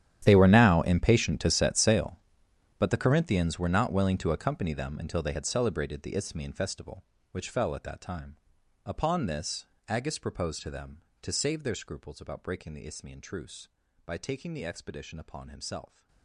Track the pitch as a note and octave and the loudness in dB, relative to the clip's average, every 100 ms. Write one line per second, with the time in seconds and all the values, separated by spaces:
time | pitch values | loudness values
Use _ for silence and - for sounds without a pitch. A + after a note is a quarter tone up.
0 | _ _ - G2 F#2 A2 A#2 E2 - F2 | _ _ 8 10 10 10 10 6 4 2
1 | - A#2 - D2+ E2+ - - - - G#2+ | 6 4 2 0 0 2 2 2 4 4
2 | - - _ _ _ _ _ _ G2+ - | 0 -10 _ _ _ _ _ _ 0 2
3 | B2+ D3+ E3 F#2+ E2+ - F2 F#2 B2 F#2+ | 2 2 2 0 0 0 0 2 2 2
4 | F#2+ F#2+ - D2+ - D3 F2 C#2 C2+ D2 | 2 2 0 0 -2 -2 -4 -4 -6 -8
5 | E2+ F2 D2+ D2 - A#2+ A#2+ D#2+ D2 C#2+ | -4 -4 -2 -4 -4 -2 -2 -2 -6 -6
6 | - - - D#2+ C#2+ - F#2+ - - - | -6 -6 -6 -10 -10 -6 -6 -6 -14 -18
7 | _ _ _ F#2 - - G2 C#2+ C#2 C#2+ | _ _ _ -10 -6 -4 -2 -4 -10 -12
8 | - F2 C#2+ - _ _ _ _ - - | -10 -10 -12 -20 _ _ _ _ -12 -4
9 | D#3 F3 G#2+ D2+ - - - _ - A2+ | -2 -2 -2 -4 -6 -10 -14 _ -6 -4
10 | C#3 - G#2+ - E2+ D2+ - C#2 C#2 D2 | -4 -6 -8 -4 -6 -6 -10 -12 -14 -18
11 | _ _ - - C#3 D#3+ C#3 G#2+ - D2+ | _ _ -8 -4 -4 -4 -6 -6 -8 -12
12 | - D2+ - C#2+ - F2+ E2 D2 B1 - | -12 -16 -12 -10 -8 -8 -8 -12 -12 -14
13 | C2+ C#2 - F#2 C2+ - - _ _ _ | -16 -16 -12 -12 -12 -18 -20 _ _ _
14 | - E2+ - C3+ F3 D#3 F2 - - - | -12 -10 -8 -8 -8 -10 -10 -10 -14 -14
15 | - D#2+ - D2+ C2+ C#2+ - F2+ - _ | -14 -14 -14 -16 -16 -14 -10 -10 -12 _
16 | _ _ | _ _